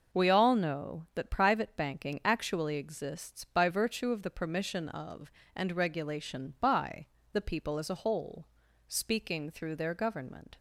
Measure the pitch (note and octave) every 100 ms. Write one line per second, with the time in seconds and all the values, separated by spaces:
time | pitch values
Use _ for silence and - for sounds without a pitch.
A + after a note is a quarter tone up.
0 | _ F#3 F#3 F#3+ A#3+ B3 E3 C#3 - E3
1 | E3 - - - G3 A3 G#3 - D3 C3+
2 | C#3+ C3+ - A3+ - F3 D3+ D3 D3 D#3
3 | C#3 D#3 - - - - F3+ F#3 A#3 -
4 | B3 A3 F#3 - E3 F3 G3 F#3 D#3 D#3
5 | D#3 - D3+ - - - F#3 F3 F3 D#3+
6 | D3+ D3+ - C3+ C3+ - B3+ A3 G2 -
7 | - _ _ G#3 - D#3+ - D3+ D#3 F#3
8 | A3 G3+ - - - _ _ _ _ -
9 | - A3 - D#3+ D3 - D#3+ D#3 D#3+ E3+
10 | A3+ F#3 B2+ - - -